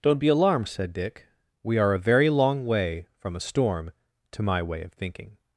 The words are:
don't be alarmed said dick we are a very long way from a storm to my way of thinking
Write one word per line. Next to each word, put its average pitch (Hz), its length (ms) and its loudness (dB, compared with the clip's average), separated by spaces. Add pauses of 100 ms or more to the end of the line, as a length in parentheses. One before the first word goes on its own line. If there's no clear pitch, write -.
don't 147 180 2
be 143 100 0
alarmed 151 400 2
said 90 260 -6
dick 95 340 -8 (340)
we 113 160 0
are 101 160 4
a 95 60 2
very 120 320 4
long 139 360 0
way 90 420 -2 (100)
from 90 180 -8
a 85 40 -8
storm 87 520 -2 (400)
to - 100 -8
my 92 200 0
way 82 200 -6
of 87 120 -14
thinking 101 440 -12 (180)